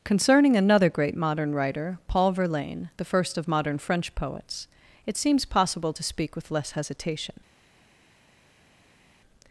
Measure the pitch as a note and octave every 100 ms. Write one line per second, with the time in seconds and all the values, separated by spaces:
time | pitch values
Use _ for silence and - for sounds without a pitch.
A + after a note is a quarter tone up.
0 | - G3+ - C#4 C#4+ A3+ G3 G#3 F3 -
1 | D3 E3+ D#3+ D3+ D3 D3 C3+ C#3+ E3 F3+
2 | - A3 G3 F3+ F3+ D3+ C#3 E3+ E3+ -
3 | F3+ F#3 F3 - D#3+ D#3 D3 D3 - D3
4 | - - C#3 - - - - _ _ _
5 | - - D4 C#4+ - G#3 F#3 F3 D#3+ D3+
6 | - - D#3 - - D#3 - - D3 C#3
7 | E3+ D#3 - - _ _ _ _ _ _
8 | _ _ _ _ _ _ _ _ _ _
9 | _ _ _ _ -